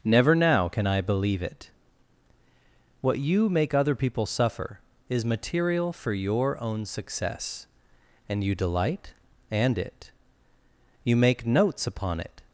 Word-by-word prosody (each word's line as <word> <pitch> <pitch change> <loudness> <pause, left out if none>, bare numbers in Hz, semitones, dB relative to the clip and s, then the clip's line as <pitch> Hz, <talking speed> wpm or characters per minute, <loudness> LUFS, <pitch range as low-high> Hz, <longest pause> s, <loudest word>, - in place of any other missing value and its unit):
Never 125 +8 +7
now 165 - +5
can 100 +4 -2
I 95 0 +2
believe 100 0 0
it. - - -9 1.3
What 130 -1 +1
you 190 +10 +2
make 155 -4 +1
other 140 +1 +4
people 120 -4 -2
suffer 115 +1 -2 0.3
is 120 -2 -1
material 175 +9 -1
for 115 -9 -4
your 110 +7 -1
own 110 -2 -4
success 95 - -6 0.6
and 100 -1 -2
you 100 0 +1
delight 90 -1 -2 0.4
and 115 +3 +2
it. - - -8 0.9
You 120 0 +3
make 125 0 +4
notes 180 - +3
upon 90 -2 -4
it. - - -12
115 Hz, 135 wpm, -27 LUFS, 100-140 Hz, 1.3 s, Never